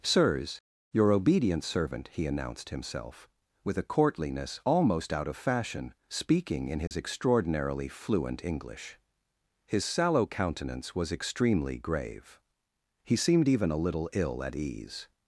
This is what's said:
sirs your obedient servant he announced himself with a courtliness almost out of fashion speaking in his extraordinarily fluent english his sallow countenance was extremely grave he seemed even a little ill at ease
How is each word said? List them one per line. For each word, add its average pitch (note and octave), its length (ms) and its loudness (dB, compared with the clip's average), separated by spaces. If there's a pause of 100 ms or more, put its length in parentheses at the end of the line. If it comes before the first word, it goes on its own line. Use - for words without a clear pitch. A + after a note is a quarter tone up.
sirs F2 560 2 (320)
your G#2+ 200 6
obedient G2+ 520 4
servant C2+ 480 -2
he E2+ 140 -2
announced C#2 440 -4
himself B1+ 600 -10 (340)
with G2 140 -2
a F#2 60 -2
courtliness C#2+ 800 0
almost B2 480 4
out D2 140 -2
of C#2+ 80 -6
fashion A2+ 580 -4 (160)
speaking D#2+ 600 0
in D2+ 100 -2
his E2 160 -4
extraordinarily D2+ 960 0
fluent C2+ 560 -2
english C2+ 520 -8 (680)
his G#2 180 -2
sallow E3+ 420 2
countenance C#2+ 680 -4
was F2 160 -2
extremely D#2+ 680 0
grave A#1+ 600 -8 (640)
he A#2+ 140 2
seemed E3 320 4
even G2+ 240 2
a D#2 100 0
little E2 300 -2
ill C2+ 280 -2
at C2 140 -6
ease B1+ 540 -8 (180)